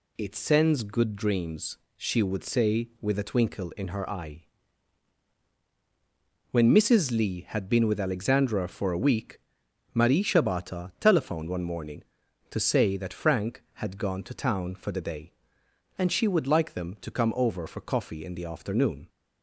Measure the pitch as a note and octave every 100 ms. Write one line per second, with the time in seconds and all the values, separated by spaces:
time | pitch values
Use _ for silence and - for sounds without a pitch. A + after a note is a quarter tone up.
0 | _ - G2+ - - D3+ D#3+ C#3+ G#2 A#2
1 | A2+ G2+ G#2+ G2 E2+ D#2 - - _ _
2 | - A#2+ G2 F#2 - B2+ A2 A2 A#2 _
3 | G#2 G2+ G#2 B2 A2+ - F2 - F#2 G2
4 | F#2+ F#2+ D#2+ D2+ _ _ _ _ _ _
5 | _ _ _ _ _ _ _ _ _ _
6 | _ _ _ _ _ B2 A#2 F3+ - A#3
7 | C#3 A2+ G#2 F2+ - G#2+ F#2+ A#2+ A2+ G#2
8 | F#2+ F#2 A2 C3+ C3 G#2 F2+ - G2 F2
9 | C3 A2+ - - _ _ _ _ _ A#2
10 | A#2 D#3 G#3 E3+ A#2 F2+ - F2 F2+ _
11 | G#3+ F3+ - E2 D#2+ F2+ F2 E2+ D2+ D2
12 | - _ _ _ _ A2+ - C#3+ G#2+ F#2+
13 | F#2 - D#3 B2+ G#2+ - _ - G#2 G2
14 | G2+ F#2 - A#2+ C3+ G2+ F2+ F#2 - F#2
15 | F2 D#2 D#2 _ _ _ _ _ _ -
16 | F#3 - G#3+ F3+ C3 D#3 D#3+ - F2 G2+
17 | - - A2+ A#2+ B2 F2+ E2 - - B2
18 | - D#2 F2 F2+ E2+ E2 - G#2 B2+ C#2+
19 | D#2+ _ _ _